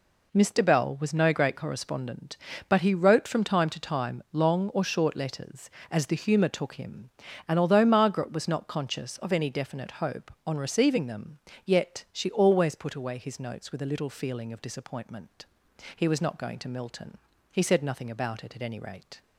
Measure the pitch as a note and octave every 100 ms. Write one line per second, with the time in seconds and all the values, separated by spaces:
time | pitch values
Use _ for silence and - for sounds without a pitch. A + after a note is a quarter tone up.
0 | _ _ _ G3+ G3+ - F3+ C#3 C3+ C#3
1 | D3+ D#3 D#3+ D#3 C#3 - D3+ C3+ - C#3
2 | B2 - - - - - - F#3+ F#3+ F#3
3 | F#3+ A3+ - A#3 G#3 F#3 D#3+ D#3+ - C#3+
4 | A#2+ B2 - D3+ D#3+ F3 G3 G3 F3+ -
5 | D#3+ - C3+ - - - - - - E3
6 | C#3 D#3+ - G#3+ F3 - C#3+ - - -
7 | - _ - - - E3 F3 G3+ A3+ A3
8 | G#3+ F3 - D#3 - D#3+ - D#3 C3+ -
9 | B2+ - F3+ F3 D3 C#3+ C3+ C#3 B2+ -
10 | D3+ - - - - D3+ C#3 - C#4+ B3+
11 | B2+ G#2+ - D3+ - - - F#3 - -
12 | - - F#3 - G3 F#3 E3 - D3 C#3+
13 | B2+ B2 C#3 - B2+ B2 - C3+ C#3 D3
14 | C#3+ - C3 B2 A2+ A2+ B2+ - - B2
15 | A2 A2+ D#2+ _ - _ _ _ - -
16 | E3 D#3 E3+ - - A#2+ C3+ B2 A#2+ -
17 | - - _ _ _ - F3+ F3 C#3+ B2+
18 | A#2+ A2+ B2 A2 A#2 A2+ A#2+ G#2+ A2 F#2
19 | _ - _